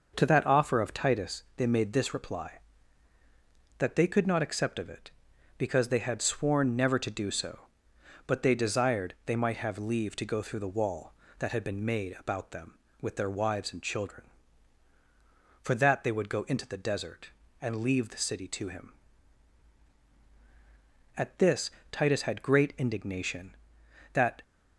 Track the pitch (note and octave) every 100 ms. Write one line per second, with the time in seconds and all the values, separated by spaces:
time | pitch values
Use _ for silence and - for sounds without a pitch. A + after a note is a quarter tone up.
0 | _ - C#3 D3+ C#3 C#3 D3 B2 G2+ -
1 | C#3 A2 F2+ - - - B2 A#2+ G#2 C3
2 | B2 - - F2+ E2 - - _ _ _
3 | _ _ _ _ _ _ _ _ B2 -
4 | F3+ G#3 G3 E3+ D3+ - C3 - F2 D#2+
5 | - - - - - - B2+ C3+ A#2+ B2
6 | B2 A2+ - - D3 D3 C3+ A#2+ C3 B2+
7 | - G#2+ G2+ - E2+ - - _ _ _
8 | - - - C3+ C3+ A#2 A2+ B2 B2+ A2+
9 | F2+ - - A#2 A#2 A2+ A2+ G2+ G#2+ A#2
10 | G#2 - G#2+ G#2+ G2+ A2 G2 G#2 G#2 F2
11 | - _ - - A#2+ A#2+ G#2 G2+ A2 A2+
12 | F#2 F#2 - G2 - E2+ D#2+ _ _ _
13 | A2+ - G2 G2 A2 G#2 - F2 - A2+
14 | G2+ - - - _ _ _ _ _ _
15 | _ _ _ _ _ _ - A#2+ C#3 C3
16 | B2 A2 G#2 G#2+ - C3 - F#2+ A2 G2+
17 | F2 E2+ - _ - _ B2 A2+ A#2+ C3
18 | A2 - - G2 F#2+ - G2 F2 - -
19 | _ _ _ _ _ _ - _ _ _
20 | _ _ - - - - - - _ _
21 | _ - B2+ - F#3 C3 - - - -
22 | D3 C#3 - - - C#3 C#3+ - B2 G#2+
23 | G2 F#2 F#2 F2+ F#2+ - - - - -
24 | - - A#2+ - - _ _